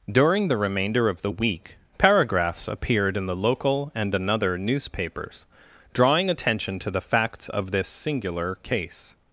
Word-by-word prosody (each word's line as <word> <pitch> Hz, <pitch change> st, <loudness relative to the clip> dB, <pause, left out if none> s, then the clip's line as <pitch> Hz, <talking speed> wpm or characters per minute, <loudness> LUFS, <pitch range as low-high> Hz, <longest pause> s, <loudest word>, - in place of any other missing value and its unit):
During 160 Hz, -, +4 dB
the 130 Hz, -, +1 dB
remainder 105 Hz, +3 st, +1 dB
of 90 Hz, -, -6 dB
the 100 Hz, -, -2 dB
week 95 Hz, -6 st, -3 dB, 0.2 s
paragraphs 90 Hz, -, +4 dB
appeared 105 Hz, -4 st, 0 dB
in 95 Hz, -2 st, -3 dB
the 90 Hz, -, -3 dB
local 135 Hz, +8 st, 0 dB
and 105 Hz, -3 st, -2 dB
another 95 Hz, -1 st, +1 dB
newspapers, 125 Hz, +9 st, -5 dB, 0.5 s
drawing 150 Hz, +9 st, +4 dB
attention 110 Hz, -, -1 dB
to 105 Hz, -, -5 dB
the 95 Hz, -1 st, -2 dB
facts 115 Hz, +2 st, 0 dB
of 100 Hz, -2 st, -4 dB
this 95 Hz, -1 st, 0 dB
singular 95 Hz, -, -3 dB
case. 95 Hz, -, -5 dB
105 Hz, 150 wpm, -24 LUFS, 95-130 Hz, 0.5 s, During